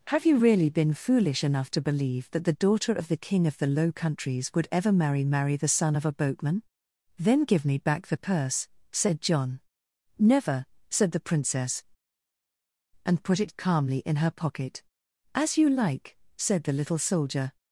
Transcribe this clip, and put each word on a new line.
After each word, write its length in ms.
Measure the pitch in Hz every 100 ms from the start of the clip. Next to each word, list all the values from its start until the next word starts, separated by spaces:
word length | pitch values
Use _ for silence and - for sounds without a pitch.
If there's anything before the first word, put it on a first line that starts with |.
| -
Have 180 | 311
you 120 | 330
really 360 | 277 233 208 156
been 240 | 165 156
foolish 480 | 147 - 254 175 135
enough 260 | 147 139 131
to 100 | -
believe 500 | 143 147 135 127 -
that 120 | 165
the 140 | 175 151
daughter 360 | 190 214 -
of 160 | 214 160
the 80 | 160
King 280 | - 190
of 140 | 165 -
the 80 | 143
Low 240 | 139 165
Countries 580 | - 165 - 139 127 131
would 120 | 165 -
ever 200 | 175 208
marry 320 | 190 151 139
marry 320 | 139 143 143
the 120 | 143 147
son 280 | - 156
of 80 | 151
a 80 | 151
boatman?' 520 | 143 143 - 147 190 _ _ _ _ _ -
'Then 240 | 175 277
give 200 | 294 175
me 140 | 143 139
back 300 | - 147 -
the 100 | 156
purse,' 500 | - 180 131 - - - _
said 300 | - 208 156
John. 380 | - 151 131 131 _ _ _ _ _ -
'Never,' 480 | 214 277 - 131 135 - _
said 220 | - 196
the 140 | 165
Princess, 580 | - 160 135 135 127 - _ _ _ _ _ _ _ _ _ _ _ _ -
and 180 | 175
put 160 | - 185
it 160 | 214 -
calmly 440 | 190 165 135 131
in 180 | - 147
her 140 | 160
pocket. 520 | - 165 - 131 - _ _ _ _ _
'As 220 | - 311 -
you 140 | 302
like,' 480 | 262 202 131 - _ - -
said 280 | - 190
the 100 | 147
little 240 | 139 147 160
soldier. 560 | - 175 139 143 135 _ _